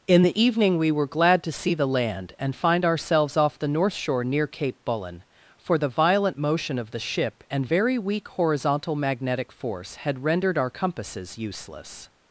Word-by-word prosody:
In 180 -1 +8
the 180 +4 +3
evening 220 -7 +4
we 160 -1 +3
were 150 -1 +1
glad 170 +5 +4
to 160 - -4
see 175 +3 -1
the 145 -4 0
land, 110 -9 -2
and 135 -1 -3
find 175 0 +2
ourselves 160 -3 +2
off 150 -1 +3
the 150 - -3
north 175 +7 +1
shore 125 -1 -2
near 145 +4 0
Cape 140 -5 -6
Bullen, 90 -7 -5 0.3
for 170 - +1
the 145 -2 -1
violent 180 +6 +3
motion 150 -2 -1
of 115 -2 -7
the 115 - -6
ship 115 - -3
and 135 -1 -2
very 215 - +2
weak 205 -1 -4
horizontal 150 -2 0
magnetic 130 -3 -2
force 100 -6 -8
had 140 -3 -4
rendered 175 +4 +1
our 130 -3 +1
compasses 115 - -6
useless. 105 -5 -11
150 Hz, 185 wpm, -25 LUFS, 125-175 Hz, 0.3 s, In